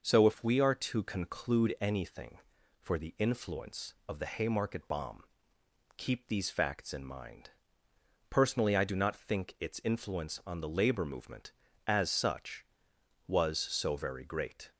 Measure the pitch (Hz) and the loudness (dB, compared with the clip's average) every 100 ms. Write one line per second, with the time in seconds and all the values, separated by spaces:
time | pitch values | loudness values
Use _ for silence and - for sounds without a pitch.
0 | - 117 107 - 113 123 135 131 - 117 | 6 8 8 6 2 4 4 2 -2 -2
1 | 104 95 85 - - 117 113 - 101 104 | -2 -4 -4 -6 2 4 4 2 0 0
2 | 87 - 58 - - _ _ _ - 85 | -2 -8 -14 -16 -20 _ _ _ -4 -2
3 | 78 - 110 123 - 73 57 - - - | -2 -2 0 0 -4 -8 -8 -12 -14 -14
4 | - 76 - - 113 107 101 90 _ 73 | -12 -8 -8 -2 0 0 -2 -6 _ -4
5 | 64 52 - _ _ _ _ _ _ - | -4 -10 -20 _ _ _ _ _ _ -10
6 | - 123 _ 104 92 - 73 73 - 71 | -4 -4 _ -2 -2 0 -2 -2 -10 -10
7 | 67 65 58 53 - _ _ _ _ _ | -8 -12 -14 -16 -20 _ _ _ _ _
8 | _ _ _ - 135 - 107 101 101 95 | _ _ _ 2 2 4 2 4 2 0
9 | 98 - - 101 92 - 82 - 113 113 | 0 -2 -4 -2 -4 -8 -8 -4 -2 -2
10 | - 92 78 - - 85 78 85 117 113 | -2 -4 -4 -8 -8 -6 -2 2 2 2
11 | 78 65 58 57 - _ _ _ - 104 | -2 -6 -10 -16 -16 _ _ _ 0 2
12 | 90 - 110 69 - - _ _ _ _ | 2 0 -2 -2 -10 -14 _ _ _ _
13 | _ _ - 90 80 78 - - 82 73 | _ _ 0 2 2 0 -4 -4 -2 -2
14 | 73 65 67 78 69 - - | -4 -8 -6 -4 -4 -8 -20